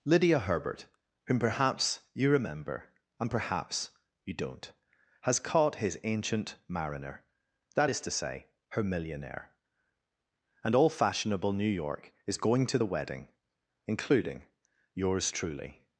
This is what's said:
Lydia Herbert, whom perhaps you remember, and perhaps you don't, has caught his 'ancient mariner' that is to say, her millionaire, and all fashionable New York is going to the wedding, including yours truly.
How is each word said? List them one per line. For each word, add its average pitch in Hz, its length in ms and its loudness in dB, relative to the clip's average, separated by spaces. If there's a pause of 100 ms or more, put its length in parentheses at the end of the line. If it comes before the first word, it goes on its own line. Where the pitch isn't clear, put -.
Lydia 165 360 6
Herbert, 90 480 -2 (400)
whom 127 100 4
perhaps 120 640 0 (140)
you 139 160 4
remember, 76 580 -2 (300)
and 120 100 -2
perhaps - 640 -2 (340)
you 95 80 -8
don't, 67 380 -8 (500)
has 127 180 0
caught 151 360 2
his 90 280 -2
'ancient 107 520 -2 (120)
mariner' 73 560 -6 (520)
that 147 160 2
is 120 120 -2
to - 80 -8
say, 67 380 -6 (220)
her 113 160 -2
millionaire, 80 680 -6 (1120)
and 110 100 2
all 147 160 6
fashionable 101 640 0
New 101 180 0
York 78 440 -4 (140)
is 98 100 -2
going 123 300 2
to 131 120 0
the 120 80 2
wedding, 73 460 -4 (560)
including 107 560 2 (520)
yours 95 380 0
truly. 73 540 -6 (140)